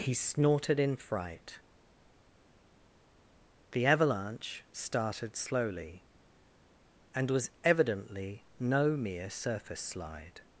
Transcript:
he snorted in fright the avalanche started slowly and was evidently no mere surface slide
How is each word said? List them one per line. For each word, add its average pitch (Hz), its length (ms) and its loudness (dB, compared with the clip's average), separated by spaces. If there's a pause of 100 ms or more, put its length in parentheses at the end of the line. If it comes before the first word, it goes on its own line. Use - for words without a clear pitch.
he 127 140 0
snorted 147 640 2
in 139 160 2
fright 87 640 -8 (2000)
the 123 140 0
avalanche 127 840 2
started 113 640 -4
slowly 92 720 -4 (1080)
and 131 160 0
was 131 220 0 (120)
evidently 104 840 2 (120)
no 143 380 4
mere 98 320 -4
surface - 520 -6
slide 80 600 -10 (180)